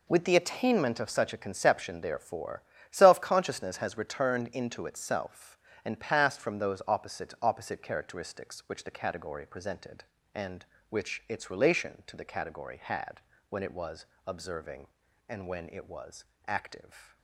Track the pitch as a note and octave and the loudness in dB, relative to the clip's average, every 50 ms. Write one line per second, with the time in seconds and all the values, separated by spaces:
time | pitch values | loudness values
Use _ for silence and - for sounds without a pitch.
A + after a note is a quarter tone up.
0 | _ - E3 F3 F3 G3 F3+ E3+ F3 - - - - B3+ B3 G3+ D3 A#2+ A#2 - | _ 4 2 4 6 6 6 6 6 4 -4 0 2 4 4 4 4 2 0 -2
1 | A2+ - - - A2+ - - - - G#2 F#2 - - D3 - - - - F2+ E2+ | -4 -2 2 0 0 0 -2 -8 -8 -10 -6 4 6 6 6 6 -2 -8 -8 -6
2 | F2 F2 C#2 - - - F2+ E2 - - - - _ _ _ - - _ - - | -4 -4 -4 -4 -6 -8 -8 -8 -6 -8 -10 -12 _ _ _ -20 -20 _ 8 12
3 | G3 F#3 F3 - - - F3+ F#3 F3+ - C3 - - F#2 F#2 - A2 G2+ - A2 | 12 12 12 10 4 2 2 2 2 0 -4 -4 -4 -6 -4 -4 -4 -4 -4 -6
4 | G#2+ - - - C#3 B2+ B2+ A#2+ A#2+ A#2 - C3+ B2 A#2 - - E2+ D2+ - - | -8 -6 -2 -2 0 0 0 0 -4 -4 -6 -6 -6 -6 -6 -6 -8 -8 -8 -10
5 | - - A#2+ E2 - - - - - - - _ _ - - - _ A#2 A2 - | -6 -4 -2 -2 -2 -6 -12 -18 -20 -20 -20 _ _ -20 -20 -10 _ -6 -6 -6
6 | - - D#3+ D3 D3 C3+ - - - A#2+ G#2 G#2 G#2 G2 G2 F#2+ - - G#2+ G2 | -2 0 4 4 4 4 2 -2 -6 -6 -2 0 0 0 0 -2 0 0 0 0
7 | - G2+ - - F#2 - - _ - A#2 G#2 - G#2 - F#2 - - - G#2 D#2 | 0 -8 -10 -10 -10 -12 -8 _ 2 2 2 0 -6 -8 -8 -8 -6 -6 -4 -4
8 | D2+ - - F2 D#2+ - - - - _ - - _ _ - - - - - - | -4 -6 -10 -10 -10 -10 -12 -14 -14 _ -16 -18 _ _ -10 -10 -10 -14 -10 -4
9 | - G2 F2 E2+ D#2+ D#2+ D2 D2 C#2 - - F#2 F2 G2+ F2+ - - - - - | -4 -4 -4 -4 -8 -8 -8 -10 -10 -10 -14 -8 -6 -6 -8 -8 -10 -18 -18 -20
10 | - _ _ _ _ _ _ G#2+ G2+ F#2 F2+ F2+ - _ _ _ _ _ A2 G#2+ | -20 _ _ _ _ _ _ -8 -8 -8 -8 -12 -16 _ _ _ _ _ -4 -4
11 | F#2 - - - _ - A#2 - - - F#2 F#2+ B2+ D#3+ F3 - - - - - | -2 -4 -8 -10 _ -8 -8 -8 -6 -8 2 4 6 6 6 4 -2 -4 -12 -16
12 | - - - D#2+ D#2 - - F#2 E2 D#2+ D#2 D2+ C#2 B1 B1+ - - - G#2+ D2+ | -18 -18 -16 -14 -14 -8 -6 -6 -6 -6 -8 -10 -12 -12 -12 -14 -6 -6 -4 -4
13 | - - - - _ _ _ _ _ _ - G2 G2 E2+ - F2+ E2+ D#2 D#2+ D#2+ | -4 -10 -12 -16 _ _ _ _ _ _ -6 -6 -6 -6 -6 -8 -8 -8 -10 -12
14 | - _ _ _ _ F#2+ F#2+ E2 E2+ F#2 F2 D#2+ D2+ D#2 C#2 C2+ C#2+ _ _ _ | -16 _ _ _ _ -10 -10 -8 -8 -8 -8 -8 -8 -10 -12 -14 -14 _ _ _
15 | _ _ _ _ _ - A#2 G2+ F#2+ F2 F2+ F2 E2+ E2 - F#2+ - E2 E2+ C#2+ | _ _ _ _ _ -12 -10 -10 -6 -8 -8 -8 -8 -10 -12 -14 -14 -12 -14 -14
16 | B1 D#2+ - - - _ _ _ _ - G#2 G2 - - - - - - - - | -14 -14 -16 -20 -20 _ _ _ _ -4 -4 -4 -4 -6 -18 -18 -20 -20 -20 -20
17 | - - _ _ | -20 -20 _ _